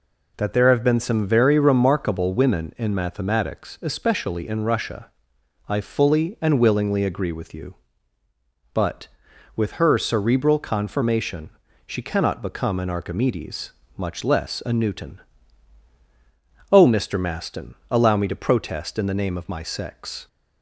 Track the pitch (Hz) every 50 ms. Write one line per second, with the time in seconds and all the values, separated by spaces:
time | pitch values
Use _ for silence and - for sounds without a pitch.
0 | _ _ _ _ _ _ _ - 107 101 - 123 123 127 127 117 113 123 120 117
1 | - - 117 110 104 95 113 113 123 139 151 151 143 143 135 127 123 131 143 147
2 | - 123 95 92 90 92 92 110 131 135 101 85 80 80 - - 117 107 101 95
3 | 90 87 - - 92 98 107 113 95 73 - _ - - - _ - 156 - -
4 | _ 233 214 - - - 87 87 85 - 107 110 107 113 117 107 - - - -
5 | - _ _ _ _ _ _ _ _ _ _ _ _ - 104 104 101 - - -
6 | 143 147 151 156 160 170 - _ 165 160 151 123 120 110 104 104 104 101 101 101
7 | 101 98 87 98 95 85 82 80 82 - - 80 - 85 - _ _ _ _ _
8 | _ _ _ _ _ _ _ _ _ _ _ _ _ _ _ 110 104 87 - -
9 | - - _ _ _ _ - - - - - - 107 - - - 170 160 131 110
10 | - - 123 107 98 113 123 131 135 151 151 147 - - 113 104 104 101 - 143
11 | 120 113 117 113 - - - 80 78 - _ _ _ _ _ _ _ - - -
12 | 120 - - 202 170 107 - - 117 95 - - - 110 92 92 90 90 87 87
13 | - - 85 95 127 131 92 85 - - - - - - _ _ _ _ - -
14 | 92 85 - - - 123 143 95 67 - - - - 123 117 117 113 104 95 -
15 | - 71 - - - _ _ _ _ _ _ _ _ _ - - _ _ _ _
16 | _ _ _ _ _ _ _ _ _ _ _ _ - _ 196 196 180 131 110 104
17 | - - - 95 92 87 82 82 - - - 92 73 62 - _ _ - 120 117
18 | 120 113 107 101 101 92 98 - - - 131 113 - - 92 76 - - - -
19 | 101 98 95 98 101 95 90 87 87 - 87 80 78 - - - 92 82 - _
20 | - - - - - _ _ _ _ _ _ _